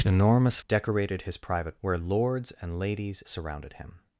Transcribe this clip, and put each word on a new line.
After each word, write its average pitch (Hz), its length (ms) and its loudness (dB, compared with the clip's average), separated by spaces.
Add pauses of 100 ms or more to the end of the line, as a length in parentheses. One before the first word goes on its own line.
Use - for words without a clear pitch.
Enormous 110 640 6
decorated 104 540 0
his 90 140 -6
private 82 440 -4
where 92 180 0
lords 120 540 -2
and 85 260 -6
ladies 101 480 -4
surrounded 76 480 -8
him. - 260 -18 (180)